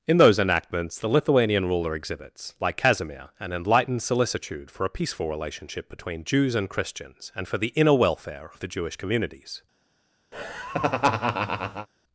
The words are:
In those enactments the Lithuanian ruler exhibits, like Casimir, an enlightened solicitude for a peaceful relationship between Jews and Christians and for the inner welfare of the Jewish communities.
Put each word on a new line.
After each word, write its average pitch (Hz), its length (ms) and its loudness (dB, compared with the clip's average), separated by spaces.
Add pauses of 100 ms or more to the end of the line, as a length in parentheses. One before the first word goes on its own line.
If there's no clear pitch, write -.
In 165 100 4
those 117 220 10
enactments 87 580 0
the - 100 -4
Lithuanian 113 600 4
ruler 85 260 0
exhibits, - 640 -10
like 90 160 -2
Casimir, 76 540 0 (100)
an 90 140 -6
enlightened 117 480 2
solicitude 113 720 -2
for - 120 -6
a 95 60 0
peaceful - 400 -4
relationship 78 640 -8
between 82 320 -8
Jews 135 320 0
and 101 120 0
Christians - 680 -8
and 95 120 -6
for 104 120 -4
the 113 120 -2
inner 156 220 4
welfare 80 580 0
of - 100 -16
the - 80 -8
Jewish 85 280 -6
communities. 95 680 -4 (2500)